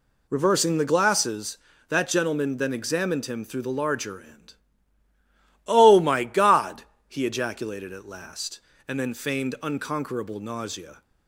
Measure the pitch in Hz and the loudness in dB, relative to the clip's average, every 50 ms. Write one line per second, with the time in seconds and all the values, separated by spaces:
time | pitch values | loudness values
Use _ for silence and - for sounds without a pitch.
0 | _ _ _ _ _ _ 147 135 156 190 196 160 - 170 165 156 151 135 151 175 | _ _ _ _ _ _ -4 2 2 2 2 2 2 0 0 0 2 2 2 4
1 | 190 214 202 - - 120 110 104 104 - - _ _ _ _ _ _ _ 147 175 | 4 2 2 2 -2 -4 -6 -8 -10 -12 -14 _ _ _ _ _ _ _ -2 -2
2 | 180 - 175 175 170 165 156 147 143 139 135 123 139 135 131 117 110 107 151 170 | 0 2 0 0 0 0 0 -2 -2 -2 -2 -2 -4 -4 -4 -6 -4 -4 -4 -2
3 | 190 190 165 143 117 - 120 113 107 - - 131 117 127 131 127 147 151 143 127 | -2 -2 -4 -4 -4 -6 -8 -8 -8 -8 -10 -8 -6 -6 -6 -4 -2 -4 -4 -4
4 | - 107 95 92 - - - _ _ - - _ _ _ _ _ _ _ _ _ | -6 -10 -12 -14 -18 -20 -20 _ _ -20 -20 _ _ _ _ _ _ _ _ _
5 | _ _ _ _ _ _ _ _ _ _ _ _ _ - 220 233 226 226 202 185 | _ _ _ _ _ _ _ _ _ _ _ _ _ 2 6 10 10 10 10 10
6 | 165 151 139 127 123 120 - 190 202 202 185 151 107 92 87 - - _ _ _ | 6 4 0 0 0 -2 0 4 6 6 6 6 4 -2 -10 -16 -20 _ _ _
7 | _ _ - 139 131 117 110 127 123 117 101 - 120 110 101 101 95 92 92 95 | _ _ -6 -4 -4 -2 -2 -2 -4 -4 -6 -8 -8 -8 -8 -10 -10 -12 -14 -16
8 | 101 101 95 92 87 - 85 - - - - - _ _ _ _ _ - 131 135 | -16 -16 -16 -16 -16 -16 -12 -12 -12 -12 -12 -16 _ _ _ _ _ -8 -6 -4
9 | 131 127 117 - - 143 139 135 135 131 127 - - 156 147 135 - - 151 151 | -4 -4 -6 -6 -6 -4 -4 -2 -4 -4 -6 -6 -6 -6 -6 -6 -6 -6 -6 -6
10 | 139 - 127 120 107 98 107 104 101 113 117 117 113 104 - 98 85 73 73 - | -6 -6 -6 -8 -6 -6 -10 -10 -8 -8 -8 -8 -8 -10 -10 -12 -14 -18 -20 -20
11 | _ _ _ _ _ | _ _ _ _ _